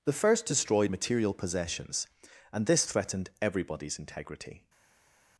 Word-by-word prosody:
The 145 Hz, -, +1 dB
first 220 Hz, +9 st, +4 dB
destroyed 105 Hz, -8 st, +3 dB
material 100 Hz, +3 st, 0 dB
possessions, 90 Hz, -4 st, -3 dB, 0.5 s
and 105 Hz, +1 st, -2 dB
this 170 Hz, -2 st, +6 dB
threatened 95 Hz, -2 st, -3 dB
everybody's 85 Hz, -8 st, -3 dB
integrity. -, -, -13 dB
105 Hz, 110 wpm, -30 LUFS, 90-120 Hz, 0.5 s, this